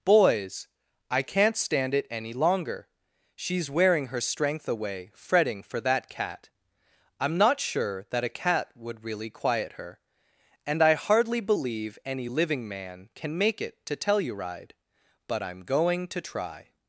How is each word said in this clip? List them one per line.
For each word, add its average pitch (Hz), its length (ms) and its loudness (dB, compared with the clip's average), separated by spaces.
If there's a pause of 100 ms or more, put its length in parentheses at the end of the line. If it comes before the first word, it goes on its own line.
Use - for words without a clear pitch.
"Boys, 147 640 4 (440)
I 131 100 2
can't 202 340 2
stand 131 380 0
it 143 160 0
any 113 240 -8
longer. 135 540 0 (480)
She's 180 340 -4
wearing 160 380 2
her 120 140 -4
strength 151 460 -2
away 101 460 -4
fretting 135 480 2
for - 180 -6
that 131 300 0
cat. 92 400 -6 (720)
I'm 151 180 0
not 240 220 4
sure 101 500 -2
that 120 140 0
a 120 140 -6
cat 175 380 0
would 113 280 -10
really 110 260 -6
quiet 117 440 -2
her, 87 260 -12 (680)
and 156 160 0
I 156 140 6
hardly 226 440 2
believe 127 640 -2
any 131 240 -4
living 131 420 -2
man 95 460 -10
can 156 240 -6
make 220 220 0
it - 260 -8
to 147 80 -4
Telluride, 101 760 -2 (560)
but 107 160 -2
I'm 92 180 -8
going 175 460 0
to 175 120 -6
try." 87 520 -8 (160)